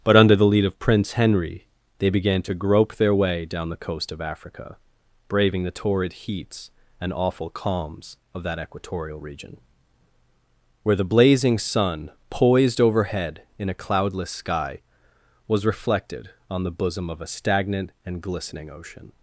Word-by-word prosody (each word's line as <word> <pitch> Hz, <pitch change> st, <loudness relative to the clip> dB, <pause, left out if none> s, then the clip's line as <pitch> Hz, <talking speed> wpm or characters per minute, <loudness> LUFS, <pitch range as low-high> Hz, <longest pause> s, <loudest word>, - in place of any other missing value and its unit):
But 110 Hz, -1 st, +8 dB
under 110 Hz, -1 st, +10 dB
the 105 Hz, +1 st, +5 dB
lead 105 Hz, 0 st, +5 dB
of 95 Hz, -, -4 dB
Prince 105 Hz, -4 st, +2 dB
Henry 105 Hz, -, +1 dB, 0.3 s
they 100 Hz, -, +3 dB
began 95 Hz, -1 st, +1 dB
to 95 Hz, +2 st, -5 dB
grope 100 Hz, +4 st, +3 dB
their 105 Hz, -2 st, +3 dB
way 90 Hz, -4 st, +1 dB
down 80 Hz, 0 st, -6 dB
the 85 Hz, -, -6 dB
coast -, -, -7 dB
of -, -, -10 dB
Africa, -, -, -10 dB, 0.5 s
braving 100 Hz, -2 st, +1 dB
the 90 Hz, -, -4 dB
torrid 95 Hz, -2 st, -2 dB
heats 95 Hz, -7 st, -10 dB, 0.3 s
and 90 Hz, +1 st, -4 dB
awful 90 Hz, -3 st, -4 dB
calms 85 Hz, -6 st, -6 dB, 0.2 s
of 90 Hz, -, -10 dB
that 85 Hz, -1 st, -4 dB
equatorial 80 Hz, -1 st, -9 dB
region, 75 Hz, -2 st, -15 dB, 1.3 s
where 105 Hz, -1 st, +3 dB
the 100 Hz, -, 0 dB
blazing 120 Hz, +3 st, +6 dB
sun, 90 Hz, -8 st, -1 dB, 0.2 s
poised 130 Hz, -2 st, +4 dB
overhead 105 Hz, -8 st, +1 dB, 0.2 s
in 100 Hz, -2 st, -5 dB
a 90 Hz, -, -5 dB
cloudless 95 Hz, -4 st, -2 dB
sky, -, -, -4 dB, 0.7 s
was 105 Hz, -1 st, +1 dB
reflected 110 Hz, -3 st, -2 dB, 0.2 s
on 90 Hz, -1 st, -4 dB
the 90 Hz, -, -3 dB
bosom 90 Hz, -1 st, -4 dB
of 80 Hz, 0 st, -10 dB
a 80 Hz, -, -10 dB
stagnant 100 Hz, -2 st, -2 dB
and 90 Hz, -2 st, -8 dB
glistening 80 Hz, -4 st, -8 dB
ocean. 75 Hz, -, -17 dB
95 Hz, 155 wpm, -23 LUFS, 85-105 Hz, 1.3 s, under